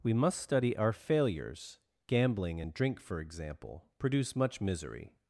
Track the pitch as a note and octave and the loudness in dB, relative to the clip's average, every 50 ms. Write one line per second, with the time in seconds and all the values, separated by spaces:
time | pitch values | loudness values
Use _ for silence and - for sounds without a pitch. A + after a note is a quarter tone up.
0 | - A#2+ A2+ A#2 C3+ F3+ F3+ - - - C#3+ C3 A#2+ A#2+ - - G#2+ A2+ G#2+ - | 2 4 4 4 4 2 2 -2 -2 2 2 2 4 2 2 2 2 2 2 -2
1 | - - D#3 D3+ C#3+ A#2+ F2 D2+ A#1 A1 C2 - - - - _ _ _ _ _ | -2 0 2 4 4 2 0 -2 -6 -8 -10 -12 -14 -16 -18 _ _ _ _ _
2 | _ - B2 A#2+ B2+ B2+ A#2 G2+ F2+ E2+ E2 E2 E2 E2 D#2+ - C3 C3+ A#2+ - | _ 0 2 4 4 4 2 0 -2 -2 -2 -4 -4 -6 -2 0 0 0 0 -4
3 | - - F#2 D#2+ D#2 D#2+ E2 E2 D#2+ D2+ D2 - - A1 A#1 E2+ - _ _ _ | -8 -6 -6 -6 -6 -8 -10 -8 -8 -8 -8 -10 -12 -14 -14 -14 -16 _ _ _
4 | - C3+ C3+ C#3 C3 - - B2+ C3 B2 - - G#2 G2 F#2 D#2+ E2 B1+ A1 - | 0 2 2 2 0 0 0 0 0 0 0 -2 0 0 0 0 -4 -10 -10 -12
5 | - - _ _ _ | -14 -16 _ _ _